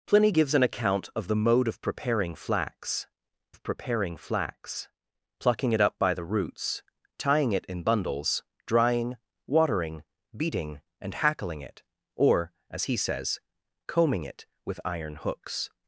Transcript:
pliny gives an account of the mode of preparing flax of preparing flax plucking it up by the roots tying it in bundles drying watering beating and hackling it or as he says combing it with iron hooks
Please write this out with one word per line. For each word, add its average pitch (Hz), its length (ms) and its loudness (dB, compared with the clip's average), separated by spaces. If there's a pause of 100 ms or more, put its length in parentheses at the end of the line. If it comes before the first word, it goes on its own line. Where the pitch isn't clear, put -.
pliny 208 260 6
gives 156 260 2
an 131 80 6
account 101 520 0
of 95 120 -2
the 107 100 0
mode 117 320 4
of - 120 -6
preparing 101 540 -2
flax - 720 -4 (440)
of - 120 -20
preparing 104 540 -4
flax - 720 -6 (500)
plucking 120 340 2
it 107 80 2
up - 160 4
by 92 160 2
the 85 120 -4
roots - 580 -4 (340)
tying 139 360 2
it 95 140 0
in 90 160 -6
bundles 82 600 0 (240)
drying 120 500 2 (300)
watering 98 560 0 (320)
beating 78 460 -4 (200)
and - 140 -8
hackling 95 460 -2
it - 220 -16 (320)
or 95 360 2 (180)
as - 160 -6
he 123 120 -2
says 67 420 -4 (480)
combing 135 360 2
it - 220 -12 (200)
with 95 200 -4
iron 80 300 -4
hooks - 560 -6 (160)